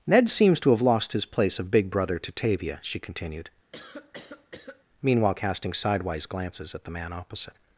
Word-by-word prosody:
"Ned 230 +4 +7
seems 190 -8 +6
to 140 - +5
have 115 - +4
lost 120 -3 +3
his 105 -2 -2
place 95 - 0
of 90 - -6
big 100 -2 +3
brother 95 -2 -1
to - - -7
Tavia," - - -2
she - - -5
continued, 80 0 -10 1.5
meanwhile 115 -7 +3
casting 95 -2 -4
sidewise 90 -5 -1
glances 90 -2 -7
at - - -12
the - - -12
man 85 +1 -9
opposite. 90 +1 -7
95 Hz, 170 wpm, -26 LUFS, 90-115 Hz, 1.5 s, Ned